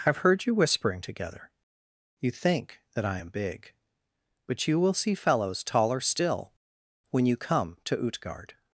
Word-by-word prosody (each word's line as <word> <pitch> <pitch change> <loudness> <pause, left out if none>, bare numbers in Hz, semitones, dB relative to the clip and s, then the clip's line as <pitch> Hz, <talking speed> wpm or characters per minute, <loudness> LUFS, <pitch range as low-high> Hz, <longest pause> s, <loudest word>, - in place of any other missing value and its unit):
I - - +4
have 150 - 0
heard 185 +3 +5
you 235 - +3
whispering 150 - +3
together. - - -10 0.7
You 125 - 0
think 180 +3 -1 0.2
that 115 - -2
I 95 -2 -2
am 90 -2 -9
big; 100 +2 -7 0.7
but 125 +3 -2
you 155 0 +3
will 185 +3 +4
see 205 +2 +1
fellows 100 - +1
taller 125 +4 +2
still 170 +5 +1 0.6
when 130 -2 +3
you 120 -1 +3
come 100 - -1
to - - 0
Utgard. 120 -2 -7
125 Hz, 165 wpm, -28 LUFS, 105-175 Hz, 0.7 s, heard